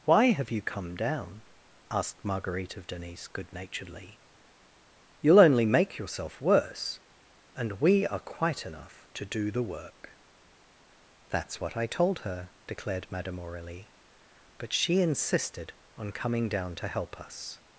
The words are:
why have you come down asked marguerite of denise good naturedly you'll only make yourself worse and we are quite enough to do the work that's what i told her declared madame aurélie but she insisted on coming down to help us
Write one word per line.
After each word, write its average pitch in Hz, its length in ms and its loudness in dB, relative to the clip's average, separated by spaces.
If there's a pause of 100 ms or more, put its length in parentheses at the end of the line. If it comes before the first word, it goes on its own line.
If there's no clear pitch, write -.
why 220 260 6
have 139 180 0
you 107 140 -2
come 87 320 -6
down 107 480 -4 (500)
asked - 320 -4
marguerite 95 540 -4
of 90 100 -14
denise 87 400 -10
good - 240 -10
naturedly 90 720 -12 (1000)
you'll 175 220 10
only 135 240 10
make 131 320 4
yourself - 420 -8
worse - 640 0 (520)
and 107 280 -4
we 190 260 4
are 98 140 -4
quite - 440 -4
enough 78 500 -14
to 104 100 -6
do 104 260 -2
the 123 120 -2
work 85 540 -10 (1120)
that's - 340 -4
what 85 160 -4
i 117 100 -2
told 180 340 0
her 90 300 -8 (160)
declared 95 440 -6
madame 90 280 -6
aurélie 85 520 -12 (680)
but - 140 -8
she 180 280 2
insisted 151 760 0 (200)
on 104 160 -6
coming 117 380 0
down 92 280 -2
to 101 120 -6
help - 320 -6
us - 400 -14 (180)